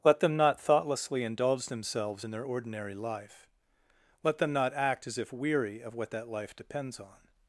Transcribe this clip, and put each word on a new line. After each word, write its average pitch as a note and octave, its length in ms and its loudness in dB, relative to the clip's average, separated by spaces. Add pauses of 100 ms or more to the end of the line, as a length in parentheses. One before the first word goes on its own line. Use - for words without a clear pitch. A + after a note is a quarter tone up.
Let D3+ 160 8
them D#3+ 160 4
not D3+ 240 4
thoughtlessly C#3+ 640 2
indulge B2 440 0
themselves G#2+ 580 -4
in A2 80 -8
their A2+ 140 -6
ordinary A2 500 -6
life; G#2 520 -10 (760)
let D#3 140 2
them D3+ 160 0
not C3 200 2
act C#3 340 0
as A#2 100 -6
if A#2 160 -6
weary B2 480 0
of A#2 120 -12
what A#2 180 -6
that A#2 180 -8
life G#2+ 260 -6
depends C3+ 460 -10
on. G2 160 -20 (300)